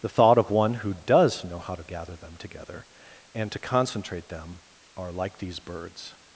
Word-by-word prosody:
"The - - -5
thought 120 0 +7
of 115 -4 +4
one 110 +2 +2
who 105 -4 -6
does - - +5
know 85 -1 -10
how 90 +1 -9
to 80 - -16
gather 85 +1 -12
them 85 0 -19
together - - -15 0.5
and 110 -2 -6
to - - -7
concentrate 125 -9 -3
them 85 0 -14 0.4
are 90 -1 -9
like 95 +2 -7
these 90 -3 -9
birds. 85 -1 -13
90 Hz, 190 wpm, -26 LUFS, 85-110 Hz, 0.5 s, thought